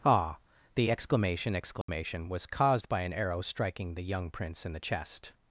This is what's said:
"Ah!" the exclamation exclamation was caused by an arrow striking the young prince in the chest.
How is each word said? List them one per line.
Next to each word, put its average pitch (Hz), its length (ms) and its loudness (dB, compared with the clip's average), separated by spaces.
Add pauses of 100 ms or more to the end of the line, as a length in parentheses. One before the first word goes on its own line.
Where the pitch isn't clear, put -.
"Ah!" 90 360 4 (340)
the 117 160 4
exclamation 104 640 2
exclamation 85 720 -4
was 90 200 -4
caused 139 420 2
by 98 120 0
an 90 120 -2
arrow 90 280 -2
striking 92 520 -4
the 90 100 -6
young 90 280 -2
prince - 340 -6
in 87 80 -4
the 78 60 -6
chest. - 520 -4 (200)